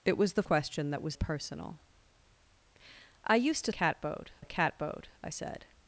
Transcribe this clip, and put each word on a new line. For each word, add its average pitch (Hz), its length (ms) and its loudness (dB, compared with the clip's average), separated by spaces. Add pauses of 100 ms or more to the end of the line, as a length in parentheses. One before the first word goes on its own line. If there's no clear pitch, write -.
It 185 140 4
was 202 160 4
the 208 120 0
question 147 460 0
that 143 120 -4
was 156 140 -4
personal. - 680 -4 (1500)
"I 220 100 6
used 262 300 2
to 214 80 0
catboat - 720 -2
a - 60 -16
catboat," - 640 -2 (140)
I - 60 -8
said. - 360 -8 (240)